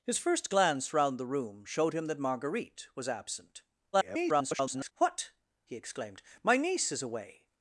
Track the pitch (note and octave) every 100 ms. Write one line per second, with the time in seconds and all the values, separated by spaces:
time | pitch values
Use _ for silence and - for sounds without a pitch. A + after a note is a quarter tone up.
0 | - A#3 F4 F4 - G3 F3+ C3+ - D#3
1 | C#3+ B2+ B2+ C#3+ A2+ G2+ G2+ - D#3+ D#3
2 | D#3+ C#3+ C3+ B2+ C#3 A3 - - - -
3 | B2+ A2 - - F2 - _ _ _ G3
4 | F#3+ G3+ F4 D3 C3+ - C3+ C3 - _
5 | E4+ - - _ _ _ _ A#2+ - -
6 | A2 F#2+ - - G#3 B3+ E4+ F#4 - C#3
7 | B2+ A2+ G2 - _ _